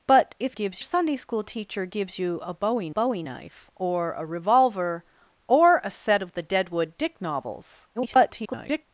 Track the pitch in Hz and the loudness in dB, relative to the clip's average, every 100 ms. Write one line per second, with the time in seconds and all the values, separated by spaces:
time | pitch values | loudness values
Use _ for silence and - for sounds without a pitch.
0 | - 262 - - 254 - 202 185 - 349 | 6 6 4 -4 -6 -4 -6 -6 -2 0
1 | 330 269 - 226 208 - 208 208 185 214 | 0 -2 -4 -6 -6 -10 -8 -8 -6 -4
2 | 190 - 180 170 - 170 208 240 165 151 | -6 -4 -4 -4 -8 -4 -2 -2 -2 -2
3 | 247 208 160 120 - - _ _ 180 175 | -2 -2 -6 -10 -14 -20 _ _ -2 -2
4 | 170 - 156 170 175 247 254 202 175 170 | -2 -4 -6 -4 4 4 4 2 -4 -4
5 | _ _ _ _ - 269 339 349 196 - | _ _ _ _ 2 6 6 6 0 -6
6 | - 202 185 - 160 190 180 170 160 - | 0 0 0 -8 -2 -2 0 -2 -2 -2
7 | 320 _ 175 143 120 - - - - 226 | -6 _ -4 -4 -6 -12 -14 -20 -12 -6
8 | 247 262 208 - 220 - 117 302 _ | 2 4 4 0 -10 -10 -6 -8 _